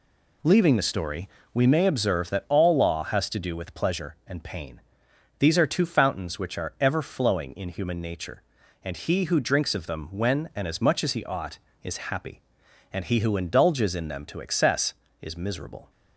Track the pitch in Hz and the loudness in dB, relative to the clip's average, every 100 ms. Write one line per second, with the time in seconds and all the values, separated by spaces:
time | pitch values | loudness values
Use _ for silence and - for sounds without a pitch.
0 | _ _ _ _ 151 220 180 113 - - | _ _ _ _ 4 6 6 4 2 -2
1 | 78 73 95 _ _ 120 123 151 190 131 | -4 -6 -10 _ _ 4 6 6 4 2
2 | 101 87 87 101 _ 147 170 156 98 80 | 0 0 0 -4 _ 6 6 6 4 2
3 | 78 104 - 104 90 82 85 - 98 87 | 0 -2 -2 -4 -4 -6 -8 -4 -4 -4
4 | 73 - - 90 - 87 69 62 _ _ | -8 -14 -12 -12 -8 -10 -10 -16 _ _
5 | _ _ _ _ 147 160 156 - 175 - | _ _ _ _ 4 4 2 0 2 4
6 | 135 - 87 - 92 - 80 _ 135 156 | 2 0 -8 -6 -6 -4 -8 _ 2 2
7 | 139 - 123 90 69 - 90 87 90 87 | -6 0 2 2 -4 -8 -8 -6 -4 -4
8 | 85 82 - - _ _ _ _ 95 87 | -6 -8 -12 -14 _ _ _ _ -10 -6
9 | - 180 175 165 - 143 147 98 82 80 | 0 0 2 0 2 0 0 -4 -4 -8
10 | 76 98 117 139 165 - 87 - 123 165 | -6 -2 0 0 -4 -6 -6 0 0 0
11 | 147 117 - 90 78 - _ _ 92 - | -2 -4 -6 -8 -8 -12 _ _ -10 -10
12 | - 95 - - _ _ _ _ _ 98 | -8 -8 -10 -18 _ _ _ _ _ -10
13 | 90 120 110 101 87 120 175 143 101 87 | -2 0 0 -2 0 2 2 2 -2 -2
14 | 78 71 71 73 64 - 147 85 - - | -6 -8 -10 -12 -8 0 0 0 -6 -8
15 | _ _ 78 80 95 87 71 50 - _ | _ _ -12 -6 -6 -6 -10 -14 -18 _
16 | _ | _